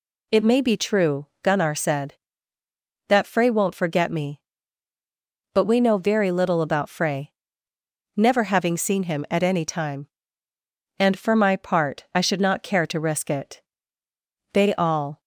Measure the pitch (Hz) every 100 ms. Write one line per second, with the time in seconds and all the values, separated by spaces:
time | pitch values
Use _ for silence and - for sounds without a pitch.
0 | _ _ _ 220 214 262 247 202 - 208
1 | 165 139 147 _ 190 196 160 147 - 147
2 | 143 _ _ _ _ _ _ _ _ _
3 | _ 202 - - 247 220 190 - 175 175
4 | 170 160 143 147 _ _ _ _ _ _
5 | _ _ _ _ _ 196 185 240 240 208
6 | 190 214 196 180 180 170 156 156 147 -
7 | 165 139 143 _ _ _ _ _ _ _
8 | _ - 226 262 190 196 170 170 - 196
9 | 175 147 - 170 180 185 156 - 151 139
10 | 143 _ _ _ _ _ _ _ _ _
11 | 196 185 - 226 202 190 - 175 143 -
12 | _ 180 - 185 190 190 - 190 156 165
13 | 160 151 - 143 - - _ _ _ _
14 | _ _ _ _ _ 196 202 208 170 156
15 | 143 151